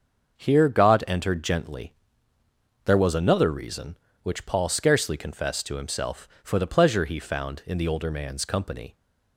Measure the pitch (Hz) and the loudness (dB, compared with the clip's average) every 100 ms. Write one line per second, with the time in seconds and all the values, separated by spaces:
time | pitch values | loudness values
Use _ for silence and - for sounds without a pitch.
0 | _ _ _ _ - 143 156 110 101 110 | _ _ _ _ 2 4 4 6 6 6
1 | - 90 95 87 80 85 78 67 62 _ | 2 -2 0 -2 -2 -2 -2 -12 -12 _
2 | _ _ _ _ _ _ _ _ - 98 | _ _ _ _ _ _ _ _ 2 4
3 | 92 80 90 190 92 69 57 - 62 - | 4 4 2 4 2 0 -10 -12 -12 -16
4 | _ _ 92 - - 95 90 - 151 147 | _ _ -8 -8 -4 -2 0 0 2 2
5 | - 78 78 - 71 - - 69 71 - | 0 -6 -8 -6 -6 -6 -8 -8 -6 -6
6 | 62 - - _ - 98 90 - 170 107 | -6 -8 -16 _ -4 -2 0 4 4 4
7 | 80 80 - 71 69 69 - 90 82 78 | -2 -6 -6 -6 -6 -10 -6 -4 -2 -2
8 | 80 76 69 67 - 98 95 64 58 _ | -4 -6 -8 -8 -6 -6 -6 -10 -12 _
9 | _ _ _ | _ _ _